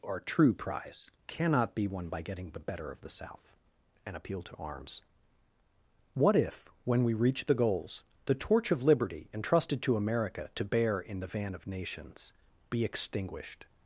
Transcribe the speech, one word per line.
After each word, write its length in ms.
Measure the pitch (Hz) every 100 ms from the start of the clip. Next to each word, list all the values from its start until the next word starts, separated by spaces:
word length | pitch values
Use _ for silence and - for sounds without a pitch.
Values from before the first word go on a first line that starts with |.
Our 160 | - 92
true 340 | - - 147
prize 560 | - - 71 - - - _ -
cannot 480 | - 165 143 113
be 120 | - 101
won 220 | 95 85
by 120 | 82
getting 300 | 82 90 90
the 80 | -
better 320 | - 85 76
of 100 | 65
the 80 | -
South 460 | - - - _ _ _ _ _ _
an 100 | -
appeal 260 | 92 - 95
to 140 | 85
arms. 460 | - 78 69 67 - _ _ _ _ _ _ _ _ _ _ _
What 200 | - 165
if, 320 | 202 90 - - _
when 180 | - 120
we 100 | 120
reach 320 | 110 123 135
the 80 | -
goals, 500 | 120 117 92 82 - _ _
the 100 | -
torch 360 | 135 - 220 220
of 120 | 147
Liberty 460 | 135 135 104 80 -
entrusted 480 | 107 - 165 - 139
to 120 | -
America 540 | 110 104 117 104 - 76
to 100 | -
bear 340 | 101 117 113 98
in 200 | - 98
the 80 | 92
van 260 | 104 101
of 140 | 92 -
nations 680 | 92 87 - - - - _ _ _ _
be 140 | 120
extinguished 840 | 110 - - 110 92 76 - - - _